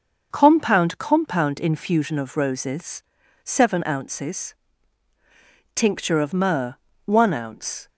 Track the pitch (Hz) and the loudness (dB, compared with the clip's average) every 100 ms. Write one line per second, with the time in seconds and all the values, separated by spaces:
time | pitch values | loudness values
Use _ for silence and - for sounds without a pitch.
0 | _ _ _ - 285 320 - 202 170 - | _ _ _ 4 6 6 4 2 2 -2
1 | - 311 320 175 147 143 165 156 - 165 | 0 0 2 0 0 0 -2 -2 0 0
2 | 143 151 131 156 139 131 135 143 - - | 0 -4 -4 -2 -2 -2 -6 -8 -10 -18
3 | _ _ _ _ - - 233 180 160 135 | _ _ _ _ -8 0 2 2 -2 -6
4 | - - 147 190 - _ _ _ _ _ | -6 -10 -8 -8 -14 _ _ _ _ _
5 | _ _ _ _ _ _ _ - 220 185 | _ _ _ _ _ _ _ -2 0 0
6 | - 160 147 185 190 156 123 - _ _ | -2 0 0 0 0 0 -4 -10 _ _
7 | - 214 226 131 113 110 - - - | 0 2 4 0 -6 -12 -14 -14 -16